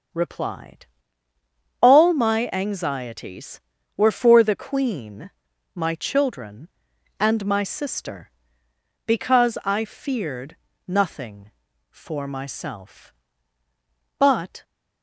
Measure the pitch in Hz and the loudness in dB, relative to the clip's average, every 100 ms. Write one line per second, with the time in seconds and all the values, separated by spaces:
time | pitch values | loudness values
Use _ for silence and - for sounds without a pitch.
0 | _ 170 170 - 131 98 - - - _ | _ -4 -4 -2 -6 -6 -14 -20 -20 _
1 | _ _ _ _ _ _ _ _ 247 277 | _ _ _ _ _ _ _ _ 8 8
2 | 349 320 226 220 240 185 202 196 160 135 | 8 4 0 0 -2 -4 -4 -4 -4 -4
3 | 123 113 110 92 - - _ _ _ - | -8 -10 -12 -14 -16 -20 _ _ _ 0
4 | 214 - 240 233 214 202 - 269 262 165 | 0 4 6 6 6 -2 -4 -2 -2 -4
5 | 110 104 185 _ _ _ _ - 165 165 | -8 -12 -14 _ _ _ _ -6 -4 -4
6 | - 277 277 - 107 104 160 _ _ _ | -2 0 0 -4 -14 -14 -18 _ _ _
7 | _ _ 214 226 196 202 202 - 285 - | _ _ 0 0 0 -2 -2 -6 -8 -8
8 | - 95 - _ _ _ _ _ _ _ | -10 -14 -18 _ _ _ _ _ _ _
9 | - 226 - 254 240 - 196 202 220 - | -4 -4 2 4 4 -2 -4 -4 -4 -8
10 | - 254 165 127 139 - _ _ - 190 | -6 -4 -4 -8 -12 -18 _ _ -4 0
11 | 190 - 117 101 101 _ _ _ _ - | 0 -4 -12 -14 -20 _ _ _ _ -20
12 | - 151 139 139 135 - 156 104 95 - | -8 -8 -6 -8 -10 -10 -10 -10 -16 -20
13 | - _ _ _ _ _ _ _ _ _ | -20 _ _ _ _ _ _ _ _ _
14 | _ _ 277 220 180 - _ _ _ _ | _ _ 2 2 -4 -14 _ _ _ _